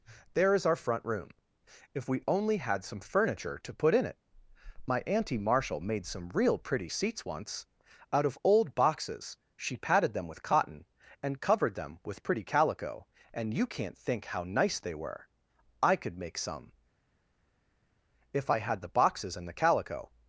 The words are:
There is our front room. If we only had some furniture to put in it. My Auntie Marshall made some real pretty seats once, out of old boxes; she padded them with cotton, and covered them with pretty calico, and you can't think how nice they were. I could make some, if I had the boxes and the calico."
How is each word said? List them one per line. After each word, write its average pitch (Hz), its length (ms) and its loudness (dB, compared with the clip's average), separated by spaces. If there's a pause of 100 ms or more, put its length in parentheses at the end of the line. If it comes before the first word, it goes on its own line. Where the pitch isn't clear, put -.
(320)
There 190 220 4
is 185 100 0
our 160 100 4
front - 300 -2
room. 107 240 -4 (640)
If 131 160 -4
we 131 180 0
only 208 300 0
had 110 260 -2
some - 160 -10
furniture 120 600 -2
to - 140 -12
put 156 200 4
in 233 100 4
it. 90 140 -6 (720)
My 127 180 0
Auntie 196 320 0
Marshall 107 420 2
made 98 280 -2
some 87 220 -8
real 185 280 2
pretty 95 320 -4
seats - 380 -4
once, 85 400 -8 (440)
out 143 140 2
of 139 180 -2
old 202 320 4
boxes; - 600 0 (220)
she - 180 -6
padded 165 380 2
them 92 120 -2
with 80 160 -12
cotton, 104 440 0 (360)
and 139 200 -4
covered 165 320 2
them 80 320 -8
with - 180 -8
pretty 120 220 0
calico, 101 640 0 (260)
and 113 180 -2
you 190 140 0
can't - 320 -6
think 120 260 -2
how 92 180 -4
nice 113 380 0
they 87 140 -6
were. 76 340 -10 (540)
I 170 160 4
could 90 180 -8
make 87 220 -8
some, 71 340 -8 (1600)
if 143 200 0
I 123 80 4
had 104 240 -2
the 90 120 -12
boxes 123 400 2
and 87 140 -8
the 87 40 -12
calico." 101 580 2 (180)